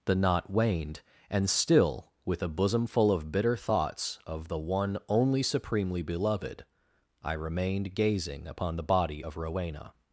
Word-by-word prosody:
The 95 - +3
knot 90 -1 +2
waned; 95 -8 0 0.3
and 100 -1 +1
still, - - +4
with - - -2
a - - -1
bosom 100 +9 +1
full 110 -2 +4
of 80 -5 -1
bitter 115 +7 +2
thoughts - - -1
of 80 0 -8
the 85 - -4
one 95 +5 -1
only 130 +5 +3
supremely 95 -8 -1
beloved, 95 +6 -3 0.6
I 80 - -2
remained 90 +5 -3
gazing 95 -9 0
upon 85 -3 -5
the 85 - -5
body 80 -3 +1
of 80 -1 -10
Rowena. 80 -1 -6
95 Hz, 155 wpm, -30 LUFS, 80-105 Hz, 0.6 s, still